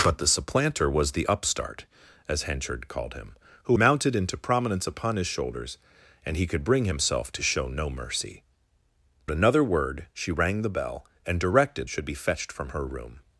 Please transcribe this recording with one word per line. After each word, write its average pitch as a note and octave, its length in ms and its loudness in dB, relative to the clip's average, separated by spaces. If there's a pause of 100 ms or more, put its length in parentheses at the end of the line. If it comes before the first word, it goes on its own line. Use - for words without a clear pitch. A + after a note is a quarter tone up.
But D#2+ 140 4
the D2 80 -2
supplanter C3 640 2
was D2 220 4
the - 160 0
upstart A#1+ 580 -2 (420)
(as D2 180 -2
Henchard B1 440 -6
called B1+ 240 -6
him) G#1 240 -14 (280)
who A#2+ 140 4
mounted C3 380 6
into F#2 200 0
prominence A#2+ 500 0
upon A2+ 300 -4
his F2+ 120 0
shoulders, A#1+ 500 -6 (480)
and D#2 100 -4
he F2+ 100 2
could D#2+ 180 -2
bring B2 200 4
himself C#2+ 480 -2
to - 100 -8
show C2 280 -2
no D2 200 -4
mercy. - 540 -8 (840)
Another A2+ 340 6
word C#2+ 500 0
she - 180 -8
rang F2 300 2
the A2 80 -2
bell, B1+ 360 -6 (220)
and F2+ 100 0
directed F#2 520 2
should D2 200 -6
be C#2+ 100 -6
fetched - 360 -4
from C#2+ 200 -10
her D2 140 -4
room. B1 360 -10 (180)